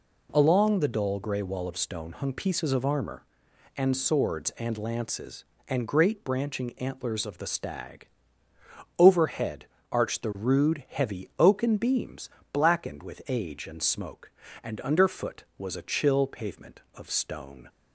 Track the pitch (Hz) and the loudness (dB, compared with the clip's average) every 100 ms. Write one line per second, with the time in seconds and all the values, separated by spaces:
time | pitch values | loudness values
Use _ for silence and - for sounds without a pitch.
0 | _ _ _ 151 147 185 214 202 143 110 | _ _ _ 4 6 6 4 2 2 0
1 | 101 101 104 101 95 92 90 85 - 87 | 0 0 -2 -2 -2 -4 -4 -6 -6 -6
2 | 80 - 139 131 190 180 147 131 135 147 | -8 -4 -6 -2 -2 0 0 0 0 -2
3 | 78 65 _ _ _ _ - - 135 131 | -4 -8 _ _ _ _ -16 -2 0 0
4 | - 151 107 80 78 - 117 107 110 117 | 2 2 2 0 -6 -6 -4 -2 -2 -4
5 | 113 - 67 - _ _ - 127 113 147 | -4 -8 -10 -16 _ _ -6 -4 2 4
6 | 180 220 - 131 143 - 123 - 131 135 | 4 2 -4 -2 -2 -4 -6 -4 -6 -4
7 | 123 110 110 95 95 - 90 73 64 69 | -4 -4 -6 -8 -8 -6 -6 -8 -10 -16
8 | - _ _ _ _ _ - - - - | -20 _ _ _ _ _ -20 -20 -12 8
9 | 175 175 156 - 107 73 - _ _ 120 | 8 8 0 0 -4 -4 -16 _ _ 0
10 | 113 - 110 98 117 135 151 156 - - | 0 0 -4 -2 2 4 4 0 -6 -2
11 | 117 95 - - 170 202 233 208 240 262 | -2 -2 -10 6 6 6 0 2 2 0
12 | 60 64 - - _ 147 160 170 - 73 | -2 -12 -18 -20 _ 2 2 2 -4 -10
13 | 90 82 - 127 85 73 - 80 - - | -12 -10 -4 -2 -2 -8 -10 -6 -4 -4
14 | 87 - - _ - - 113 107 135 160 | -8 -10 -20 _ -20 -14 -10 -8 0 4
15 | 185 - 101 - - - 95 87 - - | 4 2 -8 -8 -20 -10 -8 -8 -6 0
16 | 147 139 135 - 107 - - - _ - | 2 2 0 -2 -8 -8 -18 -20 _ -16
17 | 101 - - 78 69 67 64 _ _ | -6 -6 -6 -10 -10 -16 -18 _ _